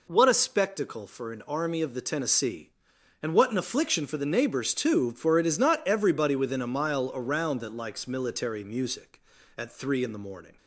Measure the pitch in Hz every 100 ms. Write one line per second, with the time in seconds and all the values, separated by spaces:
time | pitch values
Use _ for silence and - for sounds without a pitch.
0 | - 175 262 - - - 190 - 131 113
1 | 101 - 113 113 120 151 165 165 151 120
2 | - 151 123 - 127 85 - _ _ _
3 | _ _ 156 170 247 208 - 254 320 -
4 | 143 147 139 190 277 139 110 - 311 247
5 | 123 117 160 165 165 151 269 330 185 214
6 | 202 151 151 135 131 131 120 131 151 139
7 | 127 135 120 147 165 127 110 117 113 -
8 | - 131 127 113 120 107 101 117 123 -
9 | - _ _ _ - - 120 - 135 135
10 | 123 107 101 92 82 _